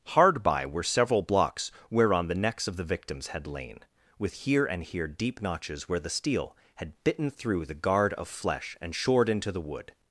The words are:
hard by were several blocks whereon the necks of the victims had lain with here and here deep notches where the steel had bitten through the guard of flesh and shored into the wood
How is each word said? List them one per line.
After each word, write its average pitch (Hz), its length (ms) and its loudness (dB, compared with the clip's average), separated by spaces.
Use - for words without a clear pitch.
hard 156 400 6
by 71 220 2
were 76 180 -4
several 117 380 4
blocks 92 500 2
whereon 101 380 4
the 87 80 -2
necks 104 320 -2
of 98 80 -6
the 92 80 -6
victims 78 440 -6
had 78 200 -8
lain 67 320 -10
with 101 140 -2
here 139 320 2
and 87 180 -4
here 82 240 -6
deep 110 340 -6
notches 82 460 -6
where 87 120 -2
the 82 100 -6
steel 107 460 -2
had 80 180 -10
bitten 151 260 0
through 95 360 -2
the 78 80 -10
guard 98 400 2
of - 140 -8
flesh - 540 -4
and 82 140 -8
shored 123 340 4
into 107 220 0
the 90 100 -4
wood 73 320 -10